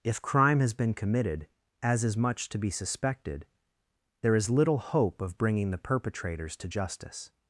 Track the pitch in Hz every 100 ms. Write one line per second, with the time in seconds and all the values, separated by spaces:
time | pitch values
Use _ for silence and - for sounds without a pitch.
0 | 113 110 - 139 139 143 127 110 117 107
1 | 101 120 107 78 78 _ _ _ 120 120
2 | 117 107 123 - - 104 101 - 95 -
3 | 135 131 80 71 - _ _ _ _ _
4 | _ _ 117 110 104 127 156 143 - 160
5 | 101 - 95 90 110 107 101 92 - 131
6 | 110 - 90 82 80 - 90 104 92 -
7 | - - - _